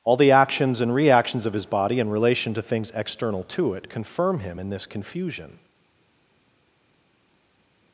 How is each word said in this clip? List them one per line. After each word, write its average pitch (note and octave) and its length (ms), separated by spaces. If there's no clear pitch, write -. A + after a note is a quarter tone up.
All B2 140
the C#3 140
actions C3 500
and A#2+ 120
reactions B2+ 520
of G#2+ 80
his G2+ 140
body G#2 320
in A2 100
relation A2+ 460
to G#2+ 80
things A2 320
external G#2+ 480
to B2+ 320
it F#2 120
confirm F3 520
him F2+ 200
in F#2 120
this G2 160
confusion. A#2 760